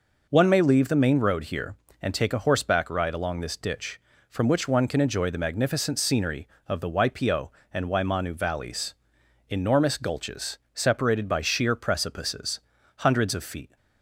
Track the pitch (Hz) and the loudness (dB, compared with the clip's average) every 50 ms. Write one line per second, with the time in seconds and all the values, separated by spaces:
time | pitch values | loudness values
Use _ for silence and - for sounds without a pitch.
0 | _ _ _ _ _ _ 135 156 180 190 190 190 175 143 131 131 131 - 156 147 | _ _ _ _ _ _ 6 6 6 8 6 6 6 6 6 6 4 4 4 4
1 | 131 123 143 139 113 101 92 80 78 - - 71 - - 98 _ _ _ _ _ | 4 6 4 4 4 2 2 0 -2 -4 -6 -6 -6 -8 -12 _ _ _ _ _
2 | - 95 95 - 117 107 - 107 - 147 143 - - - 95 85 82 - 85 87 | -6 -6 -2 0 0 0 0 0 2 2 2 2 2 0 0 0 0 -2 -4 -2
3 | 85 82 80 85 90 87 87 87 85 82 - _ - 101 - - - - - - | -2 -2 -2 -4 -4 -4 -4 -4 -6 -8 -8 _ -6 -6 -6 -6 -8 -14 -14 -16
4 | _ _ _ _ _ _ - - 117 117 165 170 - - 131 127 127 117 - 139 | _ _ _ _ _ _ -4 -2 0 2 2 0 0 0 2 2 2 2 2 0
5 | 143 131 107 98 90 90 85 85 82 82 82 104 127 139 - 143 - - 143 - | 0 2 0 0 -2 -2 -2 -2 -4 -4 -2 -2 -2 -2 -2 -4 -4 -4 -4 -2
6 | - - 143 117 92 85 76 69 - _ _ _ _ - 98 87 92 87 82 92 | -2 0 0 0 0 -2 -4 -6 -12 _ _ _ _ -8 -6 -6 -4 -2 0 2
7 | 113 131 _ - 131 110 87 73 65 - _ _ _ _ - 92 90 87 92 95 | 2 0 _ -2 0 0 0 0 -2 -8 _ _ _ _ -6 -6 -4 0 0 0
8 | 95 95 98 92 92 87 82 82 98 85 82 73 64 60 62 - - - _ _ | 0 0 -2 -2 -2 -4 -4 -4 -4 -4 -4 -4 -8 -10 -10 -10 -10 -10 _ _
9 | _ _ _ _ _ _ _ _ _ _ 104 95 92 107 127 143 151 147 - - | _ _ _ _ _ _ _ _ _ _ -4 -2 2 2 4 4 4 2 -2 -2
10 | - 87 82 71 - - - - - - - _ _ _ _ - - 131 113 - | -4 -6 -6 -6 -8 -12 -12 -10 -10 -12 -12 _ _ _ _ -2 0 0 0 2
11 | 131 120 110 110 107 95 95 80 80 - - - 123 117 117 - - - 95 - | 2 0 2 0 0 -2 -2 -2 -2 -2 -2 0 0 0 0 -2 0 -2 -2 -2
12 | - 82 _ - 73 - - - - - - - _ _ _ _ _ _ _ - | -2 -6 _ -8 -8 -8 -8 -8 -8 -8 -10 -10 _ _ _ _ _ _ _ 0
13 | - 135 131 120 113 95 - 90 - - - 80 65 _ _ _ _ _ _ _ | 2 2 4 4 0 0 -2 -6 -8 -10 -12 -12 -14 _ _ _ _ _ _ _